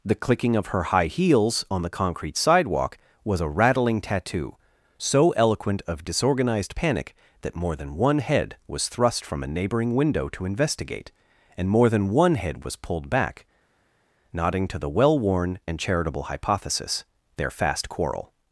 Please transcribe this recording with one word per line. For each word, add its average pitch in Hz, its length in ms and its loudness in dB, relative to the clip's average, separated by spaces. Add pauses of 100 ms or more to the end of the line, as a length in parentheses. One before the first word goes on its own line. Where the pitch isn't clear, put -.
The 101 120 2
clicking 120 400 2
of 104 120 0
her 92 160 0
high 90 220 2
heels 117 640 2
on 185 140 -2
the - 60 -4
concrete 82 460 -4
sidewalk 113 640 2 (260)
was 98 160 -2
a 82 100 -2
rattling 117 520 2
tattoo 90 540 -4 (460)
so 151 300 4
eloquent 107 560 2
of 80 160 -6
disorganized 120 720 0
panic 117 420 -2 (280)
that 76 120 -6
more 85 220 -2
than 73 200 -10
one 139 200 2
head 131 400 -2 (100)
was - 220 -6
thrust - 380 0
from 71 160 -4
a 65 40 -6
neighboring 113 480 -2
window 120 320 0
to 92 200 -6
investigate, 101 640 -4 (440)
and 92 140 -2
more 113 220 6
than 101 180 2
one 160 260 4
head 73 300 -4
was 65 120 -8
pulled 76 340 -6
back, 123 340 -2 (880)
nodding 90 340 0
to 92 100 -8
the 73 120 -4
well 139 280 4
worn 92 480 0
and 82 140 -6
charitable 80 440 -2
hypothesis, - 840 -4 (320)
"Their 67 120 -2
fast - 380 -2
quarrel." 53 460 -6 (180)